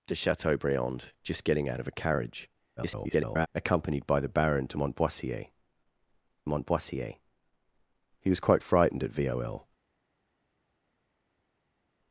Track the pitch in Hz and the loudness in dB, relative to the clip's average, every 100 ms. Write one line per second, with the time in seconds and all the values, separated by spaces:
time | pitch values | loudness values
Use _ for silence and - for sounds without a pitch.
0 | - 87 92 82 80 71 71 67 62 64 | -4 -2 0 2 0 2 2 0 -2 -6
1 | - _ - 85 - 76 71 62 60 - | -12 _ -6 -2 2 2 0 -4 -6 -4
2 | 82 71 57 - - _ _ - 82 52 | 0 0 -2 -10 -16 _ _ -8 -6 -6
3 | - 78 55 53 82 - - 87 - 71 | 0 0 0 -2 -2 -2 0 0 0 -4
4 | - 71 69 80 78 71 65 - 71 - | 2 2 2 0 2 0 -2 -4 -4 0
5 | 80 - 64 55 50 _ _ _ _ _ | -2 0 -6 -8 -10 _ _ _ _ _
6 | _ _ _ _ 76 73 67 82 - 67 | _ _ _ _ -4 -4 0 -2 -2 -8
7 | 57 - _ _ _ _ _ _ _ _ | -8 -12 _ _ _ _ _ _ _ _
8 | _ _ 95 90 - 95 - 90 87 67 | _ _ 0 4 6 4 6 4 4 2
9 | 62 62 69 62 58 52 - _ _ _ | -4 -2 -2 -2 -4 -8 -16 _ _ _
10 | _ _ _ _ _ _ _ _ _ _ | _ _ _ _ _ _ _ _ _ _
11 | _ _ _ _ _ _ _ _ _ _ | _ _ _ _ _ _ _ _ _ _
12 | _ | _